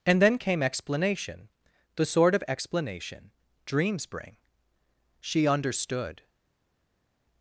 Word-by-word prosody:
And 180 0 +6
then 210 +5 +7
came 185 - -1
explanation 140 - -2 0.5
the 160 - +1
sort 170 +4 +5
of 200 - +2
explanation 130 - -6 0.3
dreams 170 +6 -1
bring. - - -13 0.8
She 160 -2 0
understood. 135 -3 -1
155 Hz, 95 wpm, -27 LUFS, 130-180 Hz, 0.8 s, then